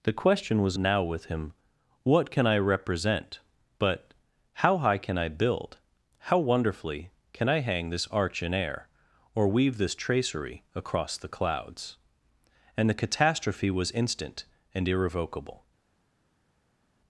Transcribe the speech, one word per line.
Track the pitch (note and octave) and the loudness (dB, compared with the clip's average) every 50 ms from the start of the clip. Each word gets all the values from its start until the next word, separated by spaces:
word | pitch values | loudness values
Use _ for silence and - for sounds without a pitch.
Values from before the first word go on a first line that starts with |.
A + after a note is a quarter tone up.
| _ | _
The | - G#2+ | -2 -2
question | - - F#3 G3+ G3 - - A2+ G#2+ G2+ | 2 4 4 4 4 0 0 2 4 4
was | F#2+ F2+ | 2 2
now | F#2+ F#2+ F#2+ G2+ G2+ | 2 2 2 2 2
with | F2+ E2 E2+ D#2+ - | 0 -2 -4 -6 -6
him, | - E2 D#2+ D#2 D#2 - _ _ _ _ _ _ _ _ _ _ | -6 -6 -6 -6 -8 -12 _ _ _ _ _ _ _ _ _ _
What | B2+ D3 E3+ C#3+ - | 2 4 4 2 0
can | - C#3+ B2 | 0 2 4
I | A2+ G#2+ | 4 4
represent? | G#2 G2 G2+ G2 F#2+ - - F2+ E2 F2 G#2+ G#2+ E2 - - - - _ _ _ _ _ _ _ | 4 4 2 2 0 0 -2 -2 0 2 0 0 0 -2 -8 -18 -20 _ _ _ _ _ _ _
but, | _ G#2 G2 F2 - - _ _ _ _ _ _ _ _ _ _ | _ 0 0 0 -2 -8 _ _ _ _ _ _ _ _ _ _
How | - - F3 G3 | 0 2 2 2
high | F3 C#3+ A2 G2+ | 4 2 2 2
can | G2 - - F#2 | 2 0 -2 -2
I | F2+ E2+ E2 | -2 -2 -4
build | D#2 D#2+ A2+ - - - - - - _ _ _ _ _ _ _ _ _ - | -2 0 0 0 0 -2 -6 -12 -16 _ _ _ _ _ _ _ _ _ -2
how | - F#3 | 0 2
wonderfully | F#3 D#3+ A#2+ B2 B2 A#2+ G#2+ F2+ - - D#2+ D2+ D2 E2+ F#2 _ _ _ _ | 2 4 2 2 4 2 0 -2 -2 -8 -8 -8 -8 -10 -14 _ _ _ _
can | - - A#2 B2 | -6 -2 0 0
I | D3+ D#3+ | 0 0
hang | C3 A#2 F#2 F2 E2+ E2 | -2 -2 -2 -2 -2 -4
this | E2+ F2 - | -4 -6 -6
arch | - - G#2+ G2 F2 - - F2 | -2 0 0 0 0 -2 -4 -4
in | E2+ F2+ | -2 -2
air, | F#2+ F2+ D2+ C#2 - - _ _ _ _ _ _ _ _ _ _ | -2 -2 -4 -6 -10 -12 _ _ _ _ _ _ _ _ _ _
or | A2+ G#2 | 2 2
weave | G2 G2+ B2 C3+ C#3 B2 | 4 4 4 2 2 2
this | G#2 G2 E2+ - | 0 -2 -2 -2
tracery | - - - B2 B2+ B2 - - D#2 C#2+ B1+ - - _ _ _ | -4 -2 0 0 0 0 -2 -6 -8 -8 -8 -12 -16 _ _ _
across | F#2 - - - F2+ - - - | -10 -6 -2 -2 -2 -2 -4 -8
the | - - | -12 -12
clouds? | F2+ - - F#2+ F2 D#2 C2+ - - - - - - - _ _ _ _ _ _ _ _ _ _ _ _ _ _ _ _ | -14 -6 -4 -2 -2 -2 -4 -8 -12 -14 -16 -16 -16 -16 _ _ _ _ _ _ _ _ _ _ _ _ _ _ _ _
And | - A2 | 0 2
the | A2 G#2+ - | 2 2 0
catastrophe | A#2 G#2+ - - D3+ D#3+ D#3+ - - G#2+ F#2+ - - G2 | -2 -4 2 2 2 2 2 0 -4 -4 -2 0 -2 0
was | F#2 F#2 F2+ - | 0 0 -2 -2
instant | - A#2 A#2+ A#2 - - D#2 C2+ - - - _ _ _ _ _ | -2 -2 -2 -2 -4 -6 -8 -10 -12 -16 -18 _ _ _ _ _
and | _ G2 F2+ | _ -2 0
irrevocable. | F#2 F#2 F#2 F#2+ F2 E2 F2 E2+ - - D2 C#2 - - - _ _ _ _ _ _ _ _ _ _ _ _ _ _ _ _ _ _ _ _ _ _ _ _ _ _ _ _ _ | 2 2 2 0 0 0 -4 -4 -4 -6 -10 -10 -12 -16 -18 _ _ _ _ _ _ _ _ _ _ _ _ _ _ _ _ _ _ _ _ _ _ _ _ _ _ _ _ _